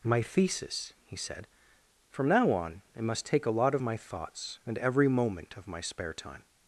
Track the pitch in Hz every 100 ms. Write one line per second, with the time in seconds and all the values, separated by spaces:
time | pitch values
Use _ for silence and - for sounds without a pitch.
0 | 113 120 113 - 190 - - - - -
1 | _ 95 - - 110 _ _ _ _ _
2 | _ - 151 214 226 95 82 95 _ -
3 | 113 113 - 147 120 110 131 139 123 113
4 | - 90 78 - - - - 110 127 127
5 | 143 127 120 90 82 - 95 85 - -
6 | 87 78 - 69 _ _